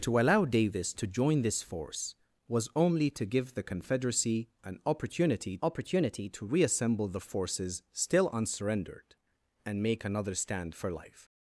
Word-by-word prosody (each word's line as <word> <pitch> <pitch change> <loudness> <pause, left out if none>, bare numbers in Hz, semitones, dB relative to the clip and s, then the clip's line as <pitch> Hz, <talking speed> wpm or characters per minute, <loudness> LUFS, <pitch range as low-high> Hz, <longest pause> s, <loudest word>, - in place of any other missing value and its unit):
To 120 -2 +2
allow 190 - +7
Davis 110 - +1
to - - -3
join 130 +8 +2
this 110 -2 +1
force - - -6 0.3
was 115 +1 0
only 160 -2 +4
to 135 -5 -4
give 130 +4 -1
the 100 - -4
Confederacy 115 +3 0
an 95 -2 -11
opportunity 150 - 0
opportunity 165 - 0
to 100 +2 -10
reassemble 115 - +3
the 90 - -6
forces 90 -1 -3
still 180 0 +3
unsurrendered 105 -4 -3 0.5
and 105 -1 -3
make 110 0 0
another 100 -1 -2
stand 90 -4 -3
for - - -4
life. - - -13
115 Hz, 145 wpm, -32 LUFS, 100-135 Hz, 0.5 s, allow